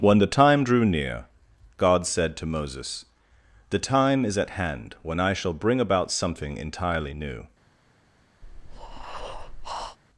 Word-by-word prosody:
When 105 0 +7
the 100 - +6
time 145 +4 +6
drew 120 -2 +4
near, 70 - -1 0.5
God 90 -1 +4
said 80 -3 -1
to 80 - -7
Moses, 75 -4 -7 0.6
"The - - 0
time 135 0 +2
is 100 - -2
at - - -3
hand - - -6
when 80 +2 -5
I 95 +2 +2
shall 90 -2 -3
bring 110 +10 0
about 95 -7 +1
something 80 -5 -3
entirely 80 -2 -4
new." 75 -4 -11
90 Hz, 130 wpm, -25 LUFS, 75-105 Hz, 0.6 s, When